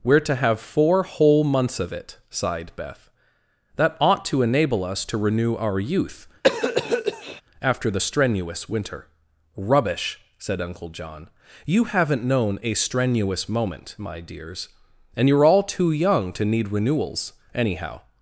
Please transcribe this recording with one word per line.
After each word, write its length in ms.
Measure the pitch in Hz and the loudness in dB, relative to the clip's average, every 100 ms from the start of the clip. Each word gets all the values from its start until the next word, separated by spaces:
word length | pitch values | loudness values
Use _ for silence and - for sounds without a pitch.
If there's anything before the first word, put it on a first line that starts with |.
"We're 160 | 120 147 | 6 4
to 140 | 151 | 4
have 240 | 127 127 110 | 0 2 0
four 440 | - - 156 185 | -2 2 4 4
whole 400 | 185 - 151 147 | 0 4 6 6
months 360 | 151 135 127 - | 4 2 0 -2
of 140 | 87 | -6
it," 240 | 85 - - _ | -6 -12 -20 _
sighed 400 | - 95 85 85 | -4 -4 -4 -8
Beth. 360 | - 73 - _ _ _ _ _ _ _ | -12 -12 -12 _ _ _ _ _ _ _
"That 220 | - 156 - | 0 0 4
ought 240 | 156 190 | 4 4
to 160 | - 139 | 0 2
enable 420 | 117 131 156 110 | 2 2 2 0
us 220 | 92 98 | -2 -6
to 140 | - 110 | -4 0
renew 380 | 104 110 117 113 | 2 2 0 0
our 220 | 110 98 | 0 -2
youth, 480 | 107 190 - - - _ - - 254 - - 233 214 - - - _ - | 0 0 -2 -8 -20 _ 0 2 -2 -2 -2 -2 -2 -8 -16 -20 _ -4
after 300 | 139 120 117 | -2 0 -2
the 80 | 95 | -2
strenuous 720 | - - 131 101 85 85 - | -2 2 2 0 -4 -10 -6
winter." 400 | 110 98 71 - _ _ _ _ - | -4 -4 -12 -16 _ _ _ _ -10
"Rubbish!" 640 | 98 139 107 85 - - _ _ | 2 2 2 -4 -6 -10 _ _
said 220 | - 92 | -6 -4
Uncle 300 | 87 87 85 | -4 -8 -12
John. 380 | 80 80 78 80 _ _ - | -12 -12 -14 -18 _ _ -14
"You 200 | - 196 | 0 0
haven't 380 | 233 196 156 131 | 2 0 0 0
known 380 | 123 135 107 98 | 2 2 2 0
a 120 | 117 | -2
strenuous 760 | 104 - 127 127 120 98 92 - | -2 -2 0 0 2 0 -2 -4
moment, 480 | 113 107 80 - - | -2 -2 -6 -14 -12
my 220 | 98 85 | -10 -10
dears, 480 | 82 80 80 90 - _ _ _ _ - | -12 -14 -12 -12 -14 _ _ _ _ 0
and 100 | 131 | 4
you're 180 | 143 | 6
all 200 | 151 196 | 6 6
too 260 | 196 - 175 | 2 0 0
young 400 | 151 180 165 92 | 2 0 0 -2
to 100 | - | -2
need 240 | 107 113 104 | 0 0 0
renewals, 640 | 104 113 151 85 - - - _ | 0 0 0 -2 -6 -10 -16 _
anyhow. 500 | 123 113 85 80 60 _ _ | -2 -2 -2 -8 -12 _ _